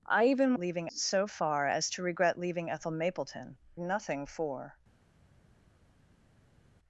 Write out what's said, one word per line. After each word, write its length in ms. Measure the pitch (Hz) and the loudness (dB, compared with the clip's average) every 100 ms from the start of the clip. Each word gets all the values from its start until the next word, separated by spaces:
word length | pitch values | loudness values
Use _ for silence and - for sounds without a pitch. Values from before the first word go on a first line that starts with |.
| - | 2
I 180 | 196 | 6
even 300 | 240 262 269 240 | 6 6 4 4
leaving 320 | 175 170 165 | 0 -2 -6
so 360 | - - 196 202 | -4 0 2 0
far 400 | - 160 147 143 | 0 0 2 2
as 240 | 151 156 | 2 -2
to 120 | - | -2
regret 360 | 180 170 170 - | -4 2 2 2
leaving 320 | 175 170 160 | -4 -4 -4
Ethel 220 | 151 170 | -6 -4
Mapleton, 640 | 160 170 180 139 - 127 131 - - | -2 -2 -2 -8 -10 -14 -18 -18 -8
nothing 460 | 175 208 - 139 | -4 -4 -2 -6
for. 540 | 143 - 156 131 - - _ _ _ _ _ _ _ _ _ _ _ _ _ _ _ _ _ _ _ _ | -6 -6 -4 -4 -10 -16 _ _ _ _ _ _ _ _ _ _ _ _ _ _ _ _ _ _ _ _